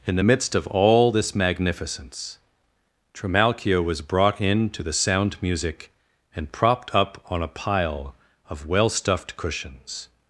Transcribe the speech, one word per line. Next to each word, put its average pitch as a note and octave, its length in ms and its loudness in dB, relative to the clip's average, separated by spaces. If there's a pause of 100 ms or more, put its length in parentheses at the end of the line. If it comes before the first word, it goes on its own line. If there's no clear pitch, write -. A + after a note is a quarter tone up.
In F#2+ 80 -2
the F#2 80 2
midst A#2+ 340 2
of F2 120 0
all A2+ 440 6
this G#2+ 240 0
magnificence F2 1040 -4 (760)
Trimalchio G2+ 680 2
was E2 200 -2
brought F#2+ 380 2
in G#2 300 2
to - 140 -10
the E2 100 -6
sound F#2+ 500 0
music E2+ 520 -4 (420)
and D#2 160 -8
propped - 420 0
up G2 360 0
on F2 120 -2
a D#2+ 60 -4
pile D#2 680 -4 (340)
of D2+ 160 -10
well G2 240 2
stuffed - 480 -2
cushions. - 720 -10 (200)